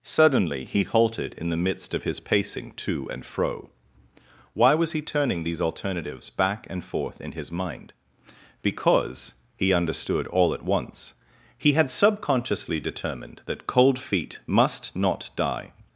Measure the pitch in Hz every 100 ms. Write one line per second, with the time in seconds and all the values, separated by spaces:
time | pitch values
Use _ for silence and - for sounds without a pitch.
0 | - - 156 131 87 69 - 104 90 117
1 | 117 - 67 - 85 82 92 90 - 80
2 | 90 78 - 104 101 - 58 - - 80
3 | 65 62 - - 80 50 - _ _ _
4 | _ _ _ - _ - 123 156 165 156
5 | 151 147 139 87 82 82 82 - 98 90
6 | 76 65 - - 95 107 - 92 - 78
7 | 67 - 76 - 73 85 92 60 - _
8 | _ _ - - - _ - - 170 135
9 | 58 65 - _ _ _ 95 90 82 76
10 | - 82 - 92 87 71 85 95 60 -
11 | - - _ _ _ _ 147 143 143 -
12 | 208 202 - 131 120 98 - 80 78 -
13 | 82 65 58 - - 76 - 127 131 127
14 | - 95 - - - 101 139 - - 95
15 | 98 - - - 73 60 50 _ -